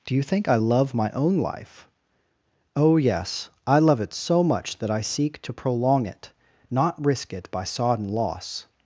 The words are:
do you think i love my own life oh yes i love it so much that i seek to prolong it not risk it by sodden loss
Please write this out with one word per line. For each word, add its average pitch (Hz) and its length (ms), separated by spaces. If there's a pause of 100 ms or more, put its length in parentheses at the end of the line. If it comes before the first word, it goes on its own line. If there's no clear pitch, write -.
do 127 100
you 135 80
think 196 240
i 127 80
love 120 380
my 110 180
own 170 260
life - 500 (880)
oh 156 220
yes 101 520 (180)
i 139 120
love 151 220
it 101 120
so 175 300
much 127 360
that 107 100
i 107 120
seek 147 420
to - 100
prolong 127 520
it - 260 (380)
not 147 340
risk 143 300
it 92 180
by 92 120
sodden 117 440
loss 101 600 (180)